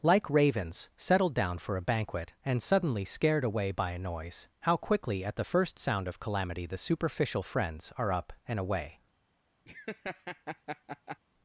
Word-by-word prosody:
Like 175 0 +6
ravens 125 - +3
settled 185 -5 +4
down 90 -2 0
for 100 - -3
a - - -3
banquet 90 -5 -2
and 125 -4 +1
suddenly 155 - +3
scared 155 +7 +3
away 105 -4 0
by 90 -1 -2
a 90 - -7
noise, 85 -2 -4
how 170 0 +4
quickly 125 - 0
at 105 +2 -5
the - - -1
first 180 0 +1
sound 95 -2 +1
of 90 - -8
calamity 95 -4 -3
the 95 +2 -7
superficial 165 - 0
friends 80 +2 -2
are 110 -7 0
up 90 -1 -3 0.2
and 115 -5 -2
away. 85 -7 -4
100 Hz, 150 wpm, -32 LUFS, 90-150 Hz, 0.2 s, Like